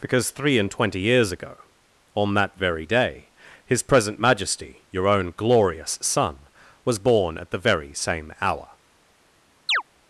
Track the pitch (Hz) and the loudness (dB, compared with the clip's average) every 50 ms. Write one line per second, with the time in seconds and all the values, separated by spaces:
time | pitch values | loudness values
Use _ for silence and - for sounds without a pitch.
0 | - - 127 123 113 - - - 135 151 135 113 98 98 - - 120 101 - 95 | -2 0 0 0 0 -2 -6 -2 0 2 2 2 2 0 0 -2 -2 -2 -2 -2
1 | 92 113 123 127 117 95 87 - - - - - - _ _ _ _ _ _ _ | 0 2 4 4 2 2 -2 -8 -12 -16 -16 -20 -20 _ _ _ _ _ _ _
2 | _ _ _ 104 104 101 101 101 98 95 - 95 95 90 85 80 80 78 110 123 | _ _ _ -2 0 2 2 0 0 0 -2 -4 -2 -2 -2 -4 -4 -2 0 0
3 | 123 92 69 62 - _ _ _ - - - - _ - 127 117 - - 143 127 | 0 0 -4 -10 -20 _ _ _ -20 -20 -20 -20 _ -2 -2 -2 2 4 4 4
4 | 104 104 104 - 107 123 127 95 95 - - - - - - - _ _ - 92 | 4 2 -4 0 2 2 2 2 -2 -6 -6 -8 -8 -18 -18 -20 _ _ -4 0
5 | 92 98 101 98 92 87 - - 104 113 123 117 101 90 80 80 76 - - - | 2 2 2 2 0 -4 -6 -4 2 4 4 4 4 2 0 -4 -8 -8 -8 -4
6 | - - - 147 131 87 69 69 - - _ - - - - _ _ 131 120 101 | -4 -2 0 0 -2 -2 -4 -10 -20 -20 _ -20 -20 -20 -20 _ _ -4 -4 0
7 | 95 127 117 107 92 82 80 87 90 _ - 101 87 120 101 80 73 71 73 - | 2 2 2 4 2 0 -4 -8 -10 _ -10 -2 0 0 0 0 -2 -8 -10 -6
8 | - 104 87 80 78 78 - - 104 95 82 - - - - _ _ _ _ _ | -4 -4 -4 -4 -6 -12 -10 -4 -2 -2 -2 -4 -8 -18 -20 _ _ _ _ _
9 | _ _ _ _ _ _ _ _ _ _ _ _ _ - - - - _ _ _ | _ _ _ _ _ _ _ _ _ _ _ _ _ -4 -4 -4 -4 _ _ _
10 | _ | _